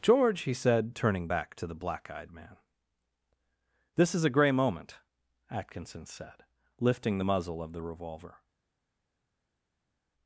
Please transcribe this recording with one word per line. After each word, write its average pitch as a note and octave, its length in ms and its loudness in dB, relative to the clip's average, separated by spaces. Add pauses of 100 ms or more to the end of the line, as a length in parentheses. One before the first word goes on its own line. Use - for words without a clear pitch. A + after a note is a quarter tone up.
"George," A#3 400 6
he C3 120 -2
said, A#2 420 2
turning F#2 340 0
back E2 280 -2
to F2 120 -6
the E2 80 -8
black E2 340 -8
eyed D#2 220 -12
man. E2+ 280 -20 (1400)
"This E3+ 180 4
is E3 100 0
a D3+ 60 4
grey C#3+ 220 4
moment," B2+ 480 -2 (500)
Atkinson F2 560 -10
said, - 380 -18 (360)
lifting A#2+ 380 0
the F#2+ 80 0
muzzle F2 400 0
of D#2+ 80 -10
the E2 100 -10
revolver. E2 600 -12 (1800)